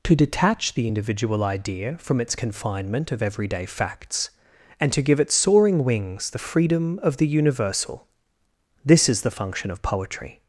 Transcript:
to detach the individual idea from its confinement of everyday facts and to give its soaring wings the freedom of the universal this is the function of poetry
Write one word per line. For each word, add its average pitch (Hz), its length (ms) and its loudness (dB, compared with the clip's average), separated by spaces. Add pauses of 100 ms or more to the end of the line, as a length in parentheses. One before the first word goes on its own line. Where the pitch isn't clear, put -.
to 170 120 4
detach 165 580 0
the 117 140 -2
individual 107 580 -2
idea 98 540 -4
from 131 240 -2
its - 160 -6
confinement 104 800 -4
of 123 100 -4
everyday 101 420 -4
facts - 640 -6 (520)
and 147 100 2
to - 100 0
give 143 200 4
its - 140 0
soaring 196 500 4
wings 101 460 -2
the - 80 -10
freedom 165 640 0
of 147 160 0
the 156 100 2
universal 143 800 0 (760)
this 160 240 6
is 117 120 0
the 117 100 -2
function 98 400 -6
of 87 120 -8
poetry - 640 -6